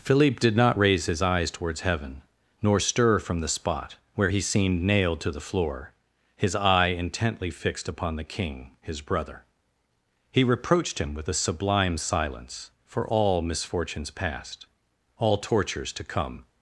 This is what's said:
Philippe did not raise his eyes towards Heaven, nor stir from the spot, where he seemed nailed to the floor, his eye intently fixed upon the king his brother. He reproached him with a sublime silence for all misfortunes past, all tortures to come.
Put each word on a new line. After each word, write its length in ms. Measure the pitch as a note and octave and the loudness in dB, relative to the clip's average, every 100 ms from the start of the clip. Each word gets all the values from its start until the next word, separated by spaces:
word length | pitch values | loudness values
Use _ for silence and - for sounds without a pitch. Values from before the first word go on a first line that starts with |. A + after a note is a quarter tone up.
Philippe 360 | - C3+ D3+ B2 | 4 4 4 4
did 160 | A#2 | 2
not 240 | G#2+ A#2+ G2+ | 4 4 6
raise 300 | G2+ F#2 - | 4 4 2
his 140 | E2 | 0
eyes 300 | F#2 F2+ E2 | 0 0 -2
towards 300 | - E2+ D#2+ | -4 -6 -2
Heaven, 400 | F#2 D#2+ C#2 C2+ _ _ _ _ | -2 -2 -4 -14 _ _ _ _
nor 180 | G#2 G2+ | 2 2
stir 400 | - - A#2 G2+ | 2 2 2 2
from 220 | - F2+ | 0 -4
the 80 | D#2 | -2
spot, 480 | - F#2+ D2 - - _ | -4 -4 -4 -8 -18 _
where 140 | - F#2+ | -2 0
he 120 | G2 | 0
seemed 440 | F2+ A2 F#2+ F2 | 0 2 2 2
nailed 360 | F#2 G#2 F2+ D#2 | 2 4 2 0
to 100 | - | -4
the 80 | D2 | -6
floor, 520 | - F#2+ D#2+ C2 C#2+ _ _ _ _ _ | -4 -2 -2 -4 -14 _ _ _ _ _
his 180 | G2+ | -2
eye 340 | G2+ G2+ F#2 F2+ | 2 4 4 4
intently 640 | F2 F2 - A#2 - F2+ | 0 -4 -2 -2 -2 -8
fixed 380 | - G2 D#2+ - | -4 -4 -4 -8
upon 260 | E2 E2+ | -4 -4
the 100 | D#2 | -4
king 520 | D#2 - F2 C2 C2 _ | -8 -6 -6 -6 -16 _
his 220 | - D2+ | -10 -10
brother. 420 | - F2+ D2 - _ _ _ _ _ _ _ _ _ | -2 -2 -2 -14 _ _ _ _ _ _ _ _ _
He 140 | C3+ | 2
reproached 560 | B2+ B2 - F3 - - | 4 2 4 2 2 -4
him 140 | D2+ | -6
with 140 | D2 D#2 | -4 -4
a 60 | |
sublime 640 | E2 - E2 G2+ G2+ F#2 D#2+ | -2 -2 -2 0 2 2 0
silence 720 | - E2+ D2+ B1 B1 - - _ _ | -2 -2 -2 -6 -16 -18 -18 _ _
for 220 | A#2 - | -6 -2
all 340 | A2 G#2 F2+ | 2 2 2
misfortunes 720 | E2 D#2+ - F2 D#2+ E2 D2 | 0 -4 -4 -4 -4 -6 -10
past, 540 | - F2+ C2 - - - _ _ _ _ _ | -6 -6 -6 -12 -18 -20 _ _ _ _ _
all 200 | A2 G2+ | 2 2
tortures 540 | - A2 F2+ - C2+ | 2 0 0 -4 -8
to 100 | - | -10
come. 400 | - - C2+ B1 - _ | -6 -4 -4 -8 -18 _